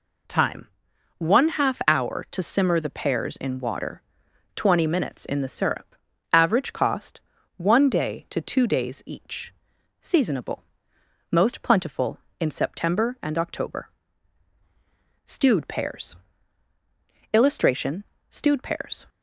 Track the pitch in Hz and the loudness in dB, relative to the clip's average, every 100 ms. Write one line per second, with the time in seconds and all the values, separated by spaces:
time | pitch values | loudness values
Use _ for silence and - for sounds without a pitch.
0 | _ _ _ - 131 - - _ _ _ | _ _ _ 0 0 -4 -18 _ _ _
1 | _ _ 160 214 311 311 277 254 - 151 | _ _ 4 4 4 0 -2 2 2 2
2 | 127 - - - 175 - 185 170 - - | 0 -6 -6 -6 -2 0 2 2 -2 -4
3 | 143 123 107 - 135 131 123 87 - - | -2 -2 -4 -6 -6 -4 -4 -4 -6 -10
4 | _ _ _ _ _ - 202 175 160 175 | _ _ _ _ _ -2 2 4 2 0
5 | 156 - - 143 135 - 185 - - _ | -2 -6 -4 -2 -2 -2 -2 -4 -10 _
6 | _ _ _ 165 165 233 - - 120 165 | _ _ _ 2 4 0 -2 -2 -2 -2
7 | - - _ _ _ - 175 247 285 180 | -8 -20 _ _ _ -4 2 4 4 2
8 | 120 110 _ - - - 233 139 117 135 | 0 -6 _ -4 0 0 2 0 -2 -8
9 | - - - - - _ _ _ _ _ | -12 -14 -10 -12 -12 _ _ _ _ _
10 | - 320 190 135 - - _ _ _ _ | 0 2 2 -2 -4 -10 _ _ _ _
11 | _ _ _ 170 220 - - 196 156 - | _ _ _ 2 2 0 0 0 0 -4
12 | 123 147 _ _ 156 - 143 - 170 180 | -4 -4 _ _ -4 -2 -4 -2 -2 0
13 | 233 254 156 156 165 - 104 - - _ | -2 -4 -6 -4 -4 -6 -6 -6 -12 _
14 | _ _ _ _ _ _ _ _ _ _ | _ _ _ _ _ _ _ _ _ _
15 | _ _ - - 269 196 - - - - | _ _ -10 2 4 4 0 -6 -6 -4
16 | - - _ _ _ _ _ _ _ _ | -6 -6 _ _ _ _ _ _ _ _
17 | _ _ _ 220 277 - 147 131 139 170 | _ _ _ 2 4 4 2 2 -4 -6
18 | - _ _ - 285 285 - - - - | -10 _ _ 0 0 0 -4 -6 -6 -8
19 | - _ | -10 _